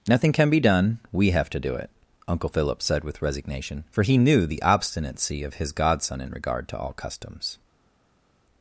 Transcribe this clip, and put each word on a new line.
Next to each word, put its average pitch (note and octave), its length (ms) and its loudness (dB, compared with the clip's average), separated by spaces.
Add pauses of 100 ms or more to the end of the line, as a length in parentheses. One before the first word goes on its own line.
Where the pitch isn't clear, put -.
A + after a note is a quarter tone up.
"Nothing B2+ 240 4
can D3+ 180 4
be D#3 100 4
done, G#2+ 380 4 (140)
we G2 180 4
have E2+ 220 2
to D2+ 80 -4
do C2+ 160 -4
it," - 160 -8 (360)
Uncle E2+ 220 -2
Philip C#2+ 320 -2
said D2+ 220 0
with D2+ 180 -10
resignation, C#2+ 720 -6
for - 100 0
he B2+ 160 4
knew B2 300 4
the D2 160 -6
obstinacy D#2 800 -2
of C#2 120 -10
his D2 160 -6
godson D#2 500 -2
in C2 100 -12
regard B1+ 380 -6
to - 80 -10
all C2+ 160 -8
customs. - 680 -12 (1000)